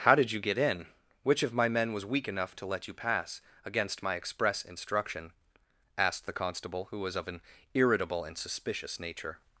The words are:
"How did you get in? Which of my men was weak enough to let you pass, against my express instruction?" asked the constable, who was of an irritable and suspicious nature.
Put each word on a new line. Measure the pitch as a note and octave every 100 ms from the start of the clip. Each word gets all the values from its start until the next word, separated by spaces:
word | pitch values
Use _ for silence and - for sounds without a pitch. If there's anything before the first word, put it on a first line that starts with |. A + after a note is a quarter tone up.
"How | -
did | D3 A2+
you | G#2+
get | G2+ G2+
in? | C#3+ F2+ E2 _ _ _
Which | C3 C#3
of | C3+
my | A#2 A#2
men | A#2 A2+
was | G#2+ G2
weak | C#3 B2
enough | G2 F#2
to | -
let | F#2+ F#2+ -
you |
pass, | F#2+ A#2 G#2+ E2+ - - -
against | G2+ G#2+ G2 -
my | G2
express | F2+ - - G#2+ G2
instruction?" | - F2+ - G#2 G#2 - E2 _ _ _ _ _ _
asked | - F#2+ -
the | -
constable, | - F2+ F2 - F2+
who | G2+ G#2
was | F#2+
of | F#2 F2
an | F2 - - _
irritable | C3 B2+ G#2 F2 F2
and | D#2
suspicious | D#2+ - - - G#2 - -
nature. | E2+ E2 D#2+ D#2 _ _